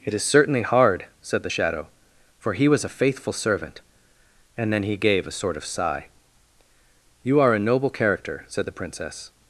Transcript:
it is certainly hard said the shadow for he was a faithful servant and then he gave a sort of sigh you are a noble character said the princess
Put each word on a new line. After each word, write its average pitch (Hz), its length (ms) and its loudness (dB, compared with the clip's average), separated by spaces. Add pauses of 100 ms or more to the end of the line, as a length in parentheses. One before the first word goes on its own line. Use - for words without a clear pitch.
it 104 100 -4
is 101 100 -4
certainly 143 400 4
hard 117 420 2 (160)
said - 220 -4
the 90 60 -8
shadow 82 420 -4 (500)
for 107 140 -4
he 135 160 2
was 143 160 2
a 95 40 -8
faithful 131 440 -2
servant 82 480 -4 (760)
and 107 160 -2
then 104 100 -2
he 104 140 -4
gave 95 300 2
a - 40 -10
sort 87 260 -4
of 76 80 -12
sigh 78 420 -4 (1160)
you 135 160 4
are 127 140 6
a 107 60 2
noble 123 300 2
character 95 600 -2
said - 200 -6
the 92 60 -8
princess - 600 -12 (180)